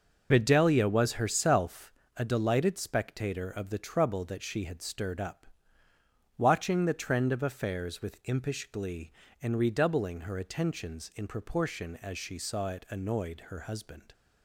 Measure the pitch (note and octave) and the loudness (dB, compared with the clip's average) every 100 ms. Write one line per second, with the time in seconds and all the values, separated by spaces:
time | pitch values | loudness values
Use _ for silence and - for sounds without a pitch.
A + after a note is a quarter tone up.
0 | _ _ _ B2+ A2 C#3+ E3 C#3 G#2 A2 | _ _ _ 4 8 6 8 6 6 4
1 | A#2 - A2 - E3 B2+ F2 - - _ | 2 2 0 2 4 4 2 -8 -20 _
2 | _ - A#2 A#2 A2 A#2+ F#3 F#3+ - A2+ | _ -6 0 2 4 4 2 -2 -2 -2
3 | - - G#2 F#2 F#2 G#2 G2 G#2 - - | -2 -4 -4 -2 -4 -6 -6 -6 -2 0
4 | D3 G2 F2+ G2 - A2+ F2 F2+ - - | 2 0 -4 -8 -6 -6 -6 -8 -10 -4
5 | G2 F2+ F#2 - - - _ _ _ _ | -4 -4 -6 -8 -20 -20 _ _ _ _
6 | _ _ _ - A#2+ D#3+ - F3+ F3 D#3 | _ _ _ 2 4 4 2 2 2 0
7 | - B2 B2+ B2+ C#3 - G#2 F#2 F2 - | 0 2 2 0 -2 -2 -2 -2 -4 -6
8 | G2+ - - C3 C3+ C3 - G#2 F#2+ E2+ | -8 -8 -4 -2 -2 -6 -8 -6 -6 -6
9 | D#2 _ - _ A#2+ A#2 A#2 A2 D#3+ D#3+ | -10 _ -20 _ -2 0 2 2 2 2
10 | F#2+ E2+ F2 F#2+ F#2 - E3 - E2+ D#2+ | -2 -6 -6 -6 -6 -2 -2 -2 -10 -10
11 | - - G2+ A2+ - E3 D#3+ - E2+ E2 | -12 -10 -8 -8 -4 -2 -2 -4 -10 -8
12 | G2+ F2+ - F2+ - G#2+ G2 F#2 - G2+ | -10 -8 -8 -8 -6 -4 -4 -6 -8 -6
13 | F#2+ A2+ E2+ E2 - F2+ - G#2+ - E2+ | -2 -2 -2 -8 -12 -12 -8 -10 -10 -18
14 | - _ _ _ | -20 _ _ _